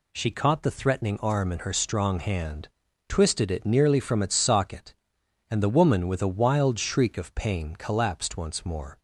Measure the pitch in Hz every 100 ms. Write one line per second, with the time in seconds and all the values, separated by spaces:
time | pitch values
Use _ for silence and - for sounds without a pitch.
0 | _ - 120 - 139 131 127 - 135 131
1 | 110 101 110 107 92 85 98 - - 110
2 | 101 92 104 92 80 76 - _ _ _
3 | _ - 196 - 98 92 101 123 147 143
4 | - 110 98 - - 107 95 - - _
5 | _ _ _ _ _ 107 104 131 175 95
6 | 90 92 98 95 120 147 139 113 - -
7 | 120 - 85 - 110 90 78 82 - 107
8 | 113 87 - - 82 - 92 80 69 -